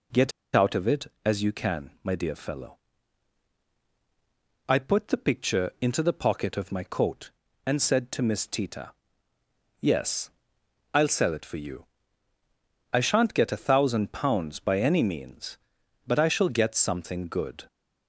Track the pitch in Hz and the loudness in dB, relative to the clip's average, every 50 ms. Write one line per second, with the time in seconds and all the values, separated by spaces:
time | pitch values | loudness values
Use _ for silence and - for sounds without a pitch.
0 | _ _ - 120 131 135 - _ _ _ - 113 98 101 - 98 90 110 143 143 | _ _ 2 2 2 2 0 _ _ _ 4 4 4 6 2 0 0 0 -2 -2
1 | - - _ _ _ 110 107 101 104 104 101 - - 104 87 76 69 65 - _ | -4 -16 _ _ _ 0 0 2 0 -2 -2 -2 -2 -2 -2 -2 -8 -12 -18 _
2 | _ 95 95 87 90 80 73 - - - 76 67 64 52 - _ _ _ _ _ | _ -4 -2 -2 -2 -4 -4 -6 -8 -8 -8 -8 -10 -14 -18 _ _ _ _ _
3 | _ _ _ _ _ _ _ _ _ _ _ _ _ _ _ _ _ _ _ _ | _ _ _ _ _ _ _ _ _ _ _ _ _ _ _ _ _ _ _ _
4 | _ _ _ _ _ _ _ _ _ _ _ _ _ - 135 135 131 - 196 208 | _ _ _ _ _ _ _ _ _ _ _ _ _ 0 0 0 2 2 2 2
5 | - - - - _ 151 123 - - - - 95 90 90 - _ 127 123 120 - | 2 0 -2 0 _ -2 -2 0 -2 -2 0 0 0 -2 -4 _ -2 -2 0 2
6 | 156 165 - _ - 117 101 - - 98 - 104 95 - 98 92 90 _ - - | 0 0 -2 _ 0 0 0 2 -4 -4 -4 -4 -6 -4 -6 -6 -6 _ -2 -2
7 | 120 87 - _ - - _ _ _ _ _ _ _ 135 143 147 - - 143 127 | -2 -2 -2 _ -18 -20 _ _ _ _ _ _ _ -4 -2 -2 0 0 0 0
8 | 123 - - - 127 110 107 98 - - - - 98 - - - 65 - _ _ | 0 -4 -4 -2 0 0 0 -2 -4 -6 -6 -6 -6 -6 -8 -12 -14 -14 _ _
9 | _ _ _ _ _ _ _ _ _ _ _ _ _ _ _ _ - 147 113 69 | _ _ _ _ _ _ _ _ _ _ _ _ _ _ _ _ 0 2 2 2
10 | - - - - - - _ _ _ _ _ _ _ _ _ _ _ _ - 147 | 0 -4 -6 -6 -10 -12 _ _ _ _ _ _ _ _ _ _ _ _ 0 2
11 | 151 147 - - 117 90 80 76 - - - 80 73 73 65 60 - _ _ _ | 2 2 2 0 0 0 0 -4 -8 -10 -10 -8 -8 -8 -12 -12 -16 _ _ _
12 | _ _ _ _ _ _ _ _ _ _ _ _ _ _ _ _ _ _ - 123 | _ _ _ _ _ _ _ _ _ _ _ _ _ _ _ _ _ _ 0 0
13 | 123 - - 220 233 - - - 117 - 110 - - - 131 135 143 131 120 110 | 2 4 4 4 4 4 4 2 2 2 0 -4 2 4 4 4 4 2 2 0
14 | 104 - - - - 139 120 98 82 76 73 - _ - 98 98 110 139 175 175 | 0 -2 -4 -2 0 2 2 2 0 -4 -8 -4 _ 0 0 2 2 2 2 2
15 | 123 101 87 71 65 65 - - - - - _ _ _ _ _ _ _ _ _ | 2 0 -2 -4 -8 -14 -16 -16 -16 -16 -16 _ _ _ _ _ _ _ _ _
16 | _ 120 127 147 156 165 - - 202 170 117 113 110 110 - - - - 87 90 | _ 0 2 2 2 0 2 0 0 0 2 2 0 2 2 0 0 0 0 -4
17 | 85 - 90 90 90 82 - 92 78 65 - - - _ _ _ _ _ _ _ | -4 -6 -6 -6 -6 -4 -4 -4 -4 -4 -8 -14 -20 _ _ _ _ _ _ _
18 | _ | _